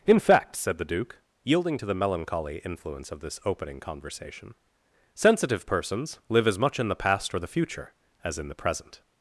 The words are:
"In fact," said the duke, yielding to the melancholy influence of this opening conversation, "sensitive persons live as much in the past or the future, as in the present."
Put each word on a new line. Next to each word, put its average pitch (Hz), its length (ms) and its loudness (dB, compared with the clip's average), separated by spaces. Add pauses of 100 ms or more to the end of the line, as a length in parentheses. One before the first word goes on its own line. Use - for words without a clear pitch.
"In 214 120 8
fact," - 360 4
said 87 240 -2
the 85 60 -2
duke, - 360 -4 (220)
yielding 165 340 0
to 107 100 -6
the 101 80 -2
melancholy 82 680 -2
influence 76 480 -10
of 76 80 -12
this 76 240 -10
opening 73 380 -6
conversation, 73 720 -12 (600)
"sensitive 165 540 4
persons 98 540 -2 (100)
live 110 180 6
as 98 120 2
much 131 200 0
in 113 100 0
the 92 60 0
past - 380 0
or 95 60 -2
the 87 80 -4
future, - 480 -4 (280)
as 80 140 -4
in 71 120 -8
the 71 60 -10
present." - 460 -4 (200)